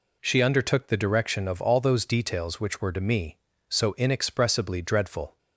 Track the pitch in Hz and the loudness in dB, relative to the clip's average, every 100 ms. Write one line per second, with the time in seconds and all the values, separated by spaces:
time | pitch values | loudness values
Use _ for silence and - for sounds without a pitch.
0 | _ _ - 131 123 139 120 135 - 107 | _ _ -2 2 4 2 2 -2 0 0
1 | 101 110 - - 95 92 110 123 131 123 | 2 0 0 -4 -4 -2 2 2 4 2
2 | - 117 110 87 85 - 104 - 98 87 | 2 -2 0 -4 -4 -4 -6 -2 -4 -2
3 | 98 117 78 - _ _ _ - 110 - | 0 -2 -2 -12 _ _ _ 0 0 0
4 | 127 135 - - 120 - 92 90 85 107 | 0 0 -2 0 2 0 -2 -4 0 0
5 | 101 - 73 _ _ | 0 -6 -8 _ _